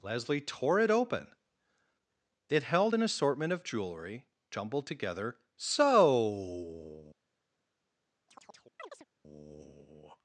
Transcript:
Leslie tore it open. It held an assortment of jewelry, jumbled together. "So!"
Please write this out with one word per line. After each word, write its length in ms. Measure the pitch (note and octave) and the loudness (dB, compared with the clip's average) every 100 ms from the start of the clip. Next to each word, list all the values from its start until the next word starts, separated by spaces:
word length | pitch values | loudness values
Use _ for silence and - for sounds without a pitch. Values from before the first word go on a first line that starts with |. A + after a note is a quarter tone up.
Leslie 400 | G2 A#2+ A#2+ D3 | -4 -6 -2 -2
tore 380 | C#3+ - C3 F#3+ | -2 -2 2 4
it 100 | A3 | 4
open. 440 | A3 A#3+ F2+ C#2+ _ _ _ _ _ _ _ _ _ _ _ _ | 4 2 -4 -6 _ _ _ _ _ _ _ _ _ _ _ _
It 140 | D3+ | 0
held 320 | C3+ E3+ G#3+ | 2 2 4
an 100 | A3+ | 2
assortment 500 | A3+ - C#3+ C3+ D#3 | 0 0 0 0 -2
of 100 | F3+ | -4
jewelry, 680 | - A2+ F#2+ E2 E2+ A#2 _ _ _ | -4 -4 -4 -6 -10 -12 _ _ _
jumbled 360 | G#2+ G#2+ C#3 - | -8 -4 -6 -6
together. 520 | - G2 F2 A2 - _ _ | -6 -4 -4 -6 -8 _ _
"So!" 1500 | - - C#4+ A#3+ E3 B2 A2 G2+ F#2 F2 E2+ E2 D#2 D#2 D#2 - _ _ _ _ _ _ _ _ _ _ _ - - - - - - - - _ D2+ D2+ D2+ D2+ D2 D2 C#2+ D#2 D2+ - | -4 2 6 8 8 6 2 -2 -6 -8 -10 -12 -14 -16 -20 -20 _ _ _ _ _ _ _ _ _ _ _ -20 -20 -20 -20 -18 -18 -16 -20 _ -20 -18 -18 -18 -18 -20 -20 -20 -20 -20